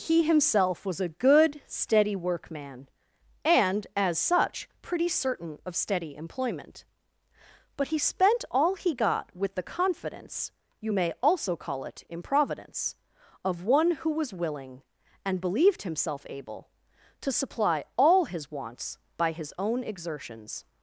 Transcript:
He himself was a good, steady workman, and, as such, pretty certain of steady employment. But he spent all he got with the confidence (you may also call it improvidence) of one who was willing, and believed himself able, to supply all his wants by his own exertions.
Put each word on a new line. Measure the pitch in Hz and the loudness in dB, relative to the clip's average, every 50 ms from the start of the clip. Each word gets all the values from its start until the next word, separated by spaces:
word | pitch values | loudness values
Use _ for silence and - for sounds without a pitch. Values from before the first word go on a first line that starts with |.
| - | 0
He | - 330 330 320 | 4 4 4 6
himself | 302 320 311 285 - - 208 185 185 175 - - | 6 4 4 4 4 4 4 4 2 0 -4 -4
was | 196 170 156 | -6 -2 -2
a | 190 170 156 | -2 -4 -4
good, | _ - 262 285 302 320 311 294 285 _ | _ 6 6 8 8 6 4 0 -8 _
steady | _ - - - - 220 214 208 208 202 | _ -8 -8 -2 2 4 4 4 2 -2
workman, | 190 170 180 175 160 - - 160 151 143 139 131 123 139 _ _ _ _ _ _ _ _ _ _ _ _ | -2 -2 -2 -4 -4 -6 -10 -10 -10 -10 -10 -12 -14 -16 _ _ _ _ _ _ _ _ _ _ _ _
and, | 302 339 262 202 185 190 214 202 - _ | 4 4 4 4 2 0 -2 -4 -4 _
as | 202 202 185 165 | 0 0 0 0
such, | - - - 349 349 - - - - - _ _ _ | -2 0 0 2 2 2 0 -2 -10 -14 _ _ _
pretty | - - 359 311 339 | -8 -6 -2 -2 0
certain | 349 - - - 262 240 - 170 165 151 - _ | -2 -2 -2 -2 -2 -4 -4 -8 -10 -10 -10 _
of | 185 170 | -8 -6
steady | - - - 202 180 170 151 143 | -6 -4 -2 -2 -4 -4 -6 -8
employment. | - 151 165 - - 262 247 185 143 - - - - - _ _ _ _ _ _ _ _ _ _ _ - - - _ _ _ _ | -10 -10 -8 -4 -2 -2 -2 -2 -4 -8 -14 -18 -20 -20 _ _ _ _ _ _ _ _ _ _ _ -20 -20 -20 _ _ _ _
But | - 277 - | -4 -4 -2
he | 311 302 | -2 -2
spent | - - - _ 370 403 480 494 - - | -2 -2 2 _ 4 4 4 2 -2 -2
all | - 254 294 349 392 | 0 2 2 2 0
he | - - 359 277 | 0 -2 -2 0
got | - 226 180 147 92 - _ _ | 2 0 0 2 0 -4 _ _
with | 175 196 190 _ | -6 -6 -4 _
the | 190 | -6
confidence | 180 - - - 359 392 359 - - 156 - - - - - - - - _ _ _ _ _ _ | -8 -8 -2 0 0 0 0 -2 -6 -8 -8 -8 -14 -12 -8 -8 -8 -8 _ _ _ _ _ _
(you | 214 220 | -6 -2
may | 208 196 180 170 - _ | 0 0 0 -2 -2 _
also | - 294 370 - - 196 175 | 2 2 2 2 -2 -4 -4
call | - - - 143 135 | -4 -4 -6 -6 -4
it | 131 135 - - - _ | -6 -8 -12 -14 -14 _
improvidence) | 170 170 170 - 269 285 285 196 151 - - - - - - - - _ _ _ _ _ _ _ _ _ | -12 -12 -4 0 2 2 2 2 -2 -8 -8 -12 -10 -8 -8 -8 -10 _ _ _ _ _ _ _ _ _
of | - 190 175 170 180 | -4 -4 -4 -2 2
one | 208 262 294 330 349 330 - - | 2 4 4 4 2 0 0 -2
who | 320 | -2
was | 302 311 311 247 | 0 0 -4 -4
willing, | 202 170 175 160 147 143 135 131 127 127 _ _ _ _ _ _ _ _ _ | -4 -4 -2 -2 -2 -6 -8 -12 -14 -18 _ _ _ _ _ _ _ _ _
and | 196 185 180 | -4 -2 0
believed | 170 180 185 240 330 403 370 - | 0 0 2 6 6 6 4 4
himself | - 190 160 - - 170 147 135 - - | -6 -6 -4 -4 -4 -4 -6 -6 -8 -12
able, | - 139 131 - 110 95 - _ _ _ _ _ _ _ _ _ _ _ | -12 -10 -10 -10 -12 -12 -14 _ _ _ _ _ _ _ _ _ _ _
to | - 277 | -6 -4
supply | 247 - 269 - - - 214 185 160 151 - _ _ | -2 -2 -4 -6 -2 0 0 2 2 0 -2 _ _
all | - 262 311 359 381 330 | 4 6 6 6 6 4
his | 196 180 160 147 _ | 0 -4 -8 -8 _
wants | 151 139 123 113 120 - - - - _ _ _ _ | -8 -8 -8 -8 -10 -10 -12 -12 -12 _ _ _ _
by | - 170 165 | -2 -2 -2
his | 160 160 156 - - - | 0 -4 -10 -10 -6 -4
own | 196 214 233 254 | -2 -2 -2 -2
exertions. | - - 202 175 160 170 156 143 - - 113 113 107 101 - - - _ _ _ | -4 -6 -8 -8 -6 -8 -8 -8 -10 -12 -14 -14 -12 -12 -12 -14 -14 _ _ _